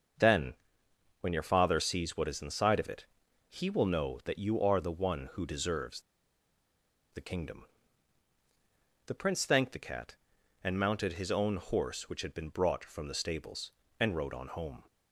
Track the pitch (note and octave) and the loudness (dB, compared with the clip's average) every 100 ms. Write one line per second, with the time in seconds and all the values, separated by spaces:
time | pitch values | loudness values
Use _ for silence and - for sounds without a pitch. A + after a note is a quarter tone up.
0 | _ _ A2 G2+ C2 - _ _ _ _ | _ _ 6 8 2 -10 _ _ _ _
1 | _ _ F#2+ E2 - F#2 F2+ D#2+ - F2+ | _ _ -2 -2 4 4 6 4 2 -2
2 | E2 - D2+ C#2+ D2 - G#2+ G#2+ - - | -4 -2 -4 -4 -8 2 4 4 0 -10
3 | - _ _ _ _ - F3+ G#3 G2+ E2 | -14 _ _ _ _ -8 -4 2 2 2
4 | C#2 B1 - - G2+ A2 G2+ F#2+ E2+ E2+ | 0 -4 -6 -4 -2 2 4 2 0 -2
5 | F#2 D#2 C2+ - D#2+ D2 E2+ D#2+ B1 - | -2 -2 -6 -8 -6 -4 -2 -2 -4 -12
6 | _ _ _ _ _ _ _ _ _ _ | _ _ _ _ _ _ _ _ _ _
7 | _ - - F2+ D2 - - _ _ _ | _ -16 -6 -6 -6 -10 -18 _ _ _
8 | _ _ _ _ _ _ _ _ _ _ | _ _ _ _ _ _ _ _ _ _
9 | - A#2+ G3 F3+ - C#3 B2+ - - A#1+ | -10 -4 -2 -2 4 4 4 -4 -8 -10
10 | - - _ _ _ _ F#2+ F#2+ G2 G#2+ | -10 -20 _ _ _ _ -2 2 2 2
11 | G2 E2+ F#2 G2 G#2 G2 - G#2 B1+ - | -2 -2 0 2 2 0 0 0 0 -6
12 | - E2 D#2+ E2+ D#2 - F2+ C#2 - - | -10 -8 -6 -8 -8 2 2 2 -6 -10
13 | C#2+ C#2 - D#2+ - - - _ _ _ | -6 -4 -4 -4 -6 -12 -12 _ _ _
14 | A2+ E2 C#2 B1 B1+ - D#2+ B1 - _ | 0 0 -4 -6 -8 -8 -8 -10 -20 _
15 | _ | _